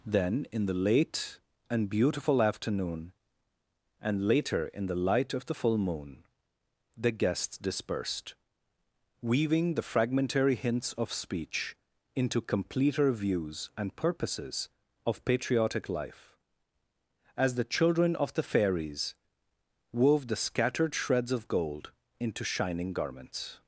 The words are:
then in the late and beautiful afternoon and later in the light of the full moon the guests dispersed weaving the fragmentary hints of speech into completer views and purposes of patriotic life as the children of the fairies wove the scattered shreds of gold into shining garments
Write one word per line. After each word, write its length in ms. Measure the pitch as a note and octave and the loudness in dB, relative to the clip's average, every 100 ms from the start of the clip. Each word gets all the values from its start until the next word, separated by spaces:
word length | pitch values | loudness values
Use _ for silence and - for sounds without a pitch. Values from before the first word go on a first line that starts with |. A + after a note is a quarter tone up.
then 420 | - G2+ F2+ B2 D#3+ | 2 2 2 0 -2
in 140 | A2+ | -2
the 80 | G2 | -2
late 640 | F2+ G2 B2 D#3+ - - - _ _ _ | 2 4 4 2 -4 -8 -12 _ _ _
and 200 | A#2 G#2 | -2 0
beautiful 520 | G#2 C3 C#3+ - C3+ | 2 2 2 2 4
afternoon 720 | G#2+ - - G2 F2+ E2 E2+ _ _ _ _ _ _ _ _ _ | 4 2 -2 -2 -2 -4 -8 _ _ _ _ _ _ _ _ _
and 260 | A2 G2+ G2 | -2 0 4
later 400 | C3+ C#3+ F#2 D#2 | 2 2 -2 -2
in 180 | - F#2+ | -4 -2
the 80 | |
light 400 | F2+ F2+ A2+ C3 | 0 2 2 0
of 100 | C3 | -6
the 80 | - | -6
full 260 | D#3 A#2+ A2 | 0 2 2
moon 460 | F#2 D#2+ C#2+ C2 _ _ _ _ _ _ _ - | 0 -2 -8 -16 _ _ _ _ _ _ _ -2
the 140 | A#2+ | -2
guests 460 | A2+ G2 F2 - - | 2 2 2 -4 -4
dispersed 800 | F#2+ - - E2+ - - - - _ _ _ _ _ _ _ _ | -4 -4 -4 -6 -4 -8 -10 -18 _ _ _ _ _ _ _ _
weaving 520 | A#2 B2+ D3+ D#3+ F3 | 0 0 2 2 2
the 80 | C#3 | 0
fragmentary 760 | - A#2 A#2 C3+ C3+ C#3+ C3+ | 0 0 2 0 0 2 2
hints 380 | B2+ B2 A#2+ - | 2 0 -2 -4
of 180 | - A#2 | -4 -4
speech 640 | - - F2+ D2+ - - - _ _ _ | -4 -4 -4 -4 -6 -8 -12 _ _ _
into 240 | - B2+ A#2+ | -2 0 0
completer 720 | - G#2 - B2+ C#3+ C#3+ C#3 | 0 -2 0 0 2 4 2
views 600 | A#2 G2+ F2+ D#2 D2+ - - | 2 0 0 -2 -8 -10 -6
and 200 | G2+ - | -6 -2
purposes 720 | E3 E3+ - - - - - _ _ _ | -2 0 -4 -4 -6 -8 -10 _ _ _
of 200 | - A2 | -4 -2
patriotic 640 | - B2 - A#2 A2 A2 - | 0 0 2 2 2 -2 -4
life 480 | E2 C2+ - - _ _ _ _ _ _ _ _ _ _ | -4 -6 -10 -20 _ _ _ _ _ _ _ _ _ _
as 200 | - C3 | 0 0
the 100 | B2 | 0
children 500 | A#2 - E3 E3 E3+ | -2 2 2 4 2
of 180 | E3+ C#3+ | 2 -2
the 80 | - | -2
fairies 720 | - B2 G2+ F2+ D2+ D2 - - _ _ _ _ _ _ _ | 0 2 4 2 -4 -6 -8 -10 _ _ _ _ _ _ _
wove 380 | A#2+ C3+ D3+ B2+ | 4 6 4 2
the 80 | A2 | -2
scattered 580 | - - A#2+ - D#3+ | -2 0 0 2 0
shreds 380 | - - B2 A#2+ | 0 2 2 2
of 160 | B2+ - | -4 0
gold 420 | G2 D#2+ D2 - _ _ _ | 0 0 -6 -12 _ _ _
into 240 | A#2+ - | -6 -4
shining 480 | A2+ - F#2+ E2+ F2+ | -6 -2 -2 -2 -4
garments 640 | F2 C#2+ C2 B1+ - - - | -4 -4 -8 -12 -12 -12 -14